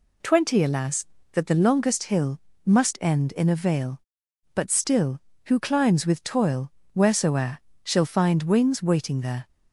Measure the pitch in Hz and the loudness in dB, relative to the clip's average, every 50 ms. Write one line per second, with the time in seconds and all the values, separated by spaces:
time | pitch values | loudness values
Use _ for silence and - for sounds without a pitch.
0 | _ _ _ _ - - 330 339 320 - 262 208 156 139 143 135 131 135 147 - | _ _ _ _ 0 2 2 2 2 2 2 2 2 2 0 -2 -4 -4 -6 -6
1 | - - - - - _ _ 170 165 - 165 160 180 226 269 277 247 254 240 - | -8 -10 -20 -20 -20 _ _ -4 -2 0 2 2 4 4 2 2 0 -2 -2 -4
2 | - - 208 175 147 135 139 - _ - - _ _ 196 196 240 262 - - - | -4 -2 -2 0 0 -2 -4 -8 _ -20 -20 _ _ 4 4 4 4 2 -4 -4
3 | - 170 156 143 139 139 - - 170 170 170 165 170 185 160 143 131 127 131 - | -2 0 0 0 0 -2 -2 0 0 0 0 0 -2 -2 -2 -2 -4 -6 -8 -12
4 | _ _ _ _ _ _ _ _ _ _ _ 196 175 - - - - - 269 240 | _ _ _ _ _ _ _ _ _ _ _ -6 -4 -2 -2 -2 0 0 0 2
5 | 160 135 131 - _ - - _ _ - 254 240 - - 285 285 277 240 185 151 | 2 0 -4 -8 _ -20 -20 _ _ -2 -2 -2 0 -2 0 2 2 4 2 2
6 | - 165 170 - _ - - 254 226 160 131 127 135 - _ - - - _ 185 | 2 -2 -2 -2 _ -4 -2 0 0 0 0 -4 -6 -8 _ -20 -20 -8 _ 2
7 | 196 214 214 - - 160 143 135 131 127 143 - _ - - - _ - - 185 | 2 2 2 0 0 0 0 0 -2 -4 -6 -12 _ -20 -20 -16 _ -2 0 0
8 | 160 - - 196 180 175 170 160 156 165 202 233 247 262 269 - 185 175 175 156 | 0 2 0 2 2 2 2 0 0 2 2 2 2 0 0 -2 0 0 0 0
9 | - - 139 131 123 127 123 123 123 _ _ _ _ _ | 0 -4 -6 -4 -4 -4 -6 -8 -10 _ _ _ _ _